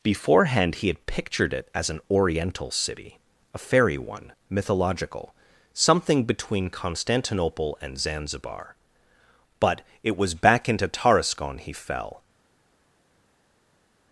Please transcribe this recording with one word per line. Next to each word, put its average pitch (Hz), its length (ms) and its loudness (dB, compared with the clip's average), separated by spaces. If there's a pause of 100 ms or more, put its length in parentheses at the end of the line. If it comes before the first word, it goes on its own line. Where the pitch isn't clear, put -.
Beforehand 127 720 4
he - 120 -2
had 85 180 -4
pictured - 480 -2
it 65 200 -8
as 82 160 -4
an 78 100 -6 (100)
Oriental 87 640 0
city - 480 -8 (340)
a - 40 -12
fairy 110 400 2
one, 58 340 -12 (180)
mythological, 92 840 -2 (380)
something 160 500 4
between 104 460 -2
Constantinople 85 1120 -2
and 67 180 -12
Zanzibar; 73 760 -8 (840)
but 90 220 2 (220)
it 107 140 0
was 92 160 2
back 110 360 4
into 101 180 0
Tarascon 82 720 2
he - 140 -12
fell. - 500 -10 (1900)